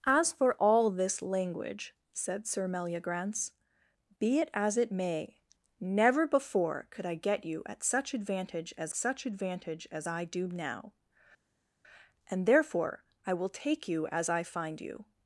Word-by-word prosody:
"As 310 +5 +6
for 260 -5 +4
all 220 +2 +7
this 185 -1 0
language," 190 +2 -4 0.2
said 195 +4 -3
Sir 195 -3 0
Meliagrance, 175 +3 -3 0.7
"be 240 +8 +3
it 320 -1 +2
as 210 +2 +1
it 240 -2 +3
may, 180 -4 -3 0.4
never 230 - +5
before 275 - +1
could 195 - -10
I 175 -1 -2
get 205 +3 -1
you 160 -1 -5
at - - -12
such 275 +3 +2
advantage 190 -7 -4
as 160 -1 -5
such 265 +3 -1
advantage 185 -7 -5
as 155 0 -6
I 170 +1 -3
do 180 +2 -4
now, 180 +4 -6 1.4
and 185 -1 -2
therefore 300 +6 +4 0.2
I 185 - +1
will 185 +2 -2
take 295 +6 -2
you 160 -2 -1
as 165 +1 -1
I 170 0 +1
find 165 -2 -6
you." 215 - -11
190 Hz, 155 wpm, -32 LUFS, 175-230 Hz, 1.4 s, all